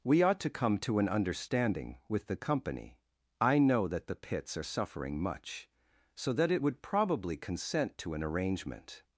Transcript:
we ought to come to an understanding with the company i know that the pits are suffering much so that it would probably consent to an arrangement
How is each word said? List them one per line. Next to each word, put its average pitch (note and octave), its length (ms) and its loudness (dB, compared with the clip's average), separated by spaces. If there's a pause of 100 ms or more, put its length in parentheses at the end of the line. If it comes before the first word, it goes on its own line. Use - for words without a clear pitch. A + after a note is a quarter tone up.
we D#3 200 6
ought F#3+ 160 4
to D#3 100 -2
come G#2+ 300 2
to A2 180 0
an G2+ 100 4
understanding F2+ 920 0 (100)
with G#2+ 160 -2
the G2 100 -4
company C2+ 640 -4 (380)
i C3 200 4
know B2+ 280 6
that E2 200 -4
the F2+ 80 -4
pits - 420 -6
are D#2+ 60 -4
suffering D2 580 -4
much - 480 -6 (460)
so - 180 -4
that D#3 180 2
it F3 120 0
would C#3 200 -2
probably D3+ 540 0
consent G2 640 -4
to E2 140 -6
an D#2 100 -2
arrangement D#2+ 800 -4 (140)